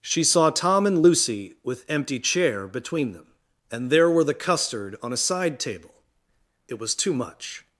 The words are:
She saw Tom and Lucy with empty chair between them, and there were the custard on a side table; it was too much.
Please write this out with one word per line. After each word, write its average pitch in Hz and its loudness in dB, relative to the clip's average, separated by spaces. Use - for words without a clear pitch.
She - -2
saw 160 4
Tom 190 2
and 185 2
Lucy 120 4
with 127 -8
empty 143 -4
chair 117 0
between 123 -6
them, 82 -20
and 123 -8
there 165 6
were 165 4
the 143 0
custard 110 -4
on 120 -6
a 123 -6
side 175 -2
table; - -10
it 117 -12
was 107 -6
too - -2
much. - -8